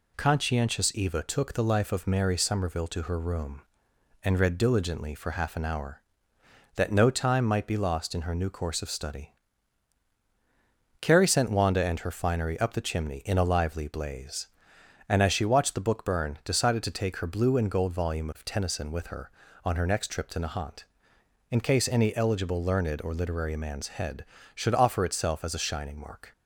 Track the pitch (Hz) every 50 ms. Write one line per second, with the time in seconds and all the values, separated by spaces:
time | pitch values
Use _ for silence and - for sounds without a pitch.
0 | _ _ _ - - 139 147 139 - - 127 120 117 117 - - 95 - - 110
1 | 98 92 - 80 - - - 143 135 - - - 113 110 110 107 101 - - 95
2 | - 98 95 95 98 95 92 87 - - 107 98 92 85 - 87 82 82 - 90
3 | 80 82 87 82 82 87 87 80 76 71 69 71 _ _ _ _ _ _ _ _
4 | _ _ _ _ - 101 92 90 95 90 85 87 113 123 127 107 82 87 80 -
5 | 76 76 76 - - 85 80 87 82 82 - 82 80 80 80 76 71 69 69 _
6 | _ _ _ _ _ _ _ _ _ - - - _ _ _ - 95 - 104 101
7 | 110 131 127 - - 127 127 131 123 110 107 104 - - 107 104 101 90 82 80
8 | - - - 87 78 87 85 85 92 95 - - 92 85 - - - - - -
9 | - 76 67 67 73 - _ _ _ _ _ _ _ _ _ _ _ _ _ _
10 | _ _ _ _ _ _ _ _ _ _ _ _ _ _ _ _ _ _ _ _
11 | - - 160 180 190 165 - 143 127 104 107 98 98 98 95 92 90 90 85 82
12 | - 90 - - - 87 85 85 82 80 82 - 113 113 - 117 - - - 90
13 | 80 73 69 69 - - 95 92 92 90 90 87 82 80 - 82 76 73 - 78
14 | 76 71 69 65 65 65 - - - _ _ _ _ _ - - - - - _
15 | - - 107 98 98 95 - - 110 104 123 139 139 - - - 95 113 107 -
16 | - 101 92 85 78 73 71 - _ - 92 - - 120 117 113 - 101 - -
17 | 104 95 - - - 87 85 101 117 127 131 131 110 98 95 95 92 92 87 90
18 | 85 82 78 80 80 78 76 - - - - 107 95 85 - - 78 76 78 87
19 | - - 71 69 67 - _ _ - - - - _ 92 85 82 85 87 101 107
20 | - - - - 80 - - 90 85 80 - 92 80 71 - - - _ _ _
21 | _ _ _ _ _ _ _ _ _ _ 127 120 - - 139 127 - - 127 117
22 | 113 107 - 113 113 113 110 95 95 85 90 87 87 92 92 95 90 78 76 73
23 | - 82 82 82 87 85 82 82 82 78 78 78 78 76 71 71 - - - -
24 | 98 73 65 64 - _ - - - - _ - - 117 110 - 127 117 - -
25 | 92 82 - - - 85 80 - - 80 - 82 - - 87 76 73 71 73 73
26 | 73 73 73 - - - _ _ _